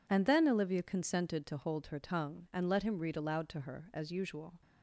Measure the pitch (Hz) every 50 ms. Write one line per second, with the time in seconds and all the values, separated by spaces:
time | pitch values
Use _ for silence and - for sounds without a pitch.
0 | _ - 196 196 190 214 277 330 330 294 240 208 202 180 190 180 180 - - 185
1 | 175 - - 180 175 165 170 156 143 - 151 139 - 165 156 156 143 - 156 143
2 | - - 185 170 151 143 160 175 170 - - 180 180 175 190 202 190 226 214 170
3 | 160 160 151 160 151 156 156 160 160 - - 156 135 135 127 135 156 180 - 156
4 | 156 156 175 185 190 - - 151 156 170 175 170 _ _ _ _